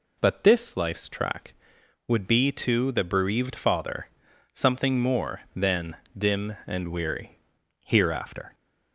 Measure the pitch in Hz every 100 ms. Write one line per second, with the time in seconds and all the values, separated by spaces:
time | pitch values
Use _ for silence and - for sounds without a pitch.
0 | _ _ 101 - 196 233 - - 85 -
1 | - - - - - _ _ _ _ _
2 | - 117 95 117 135 - - 120 131 113
3 | 87 98 95 110 127 - - 87 - -
4 | - _ _ _ _ - 135 123 135 127
5 | 123 123 71 - - - 98 90 82 -
6 | _ 101 101 101 104 104 - 92 87 85
7 | 80 - - _ _ _ _ _ - 113
8 | 87 76 - - - _ _ _ _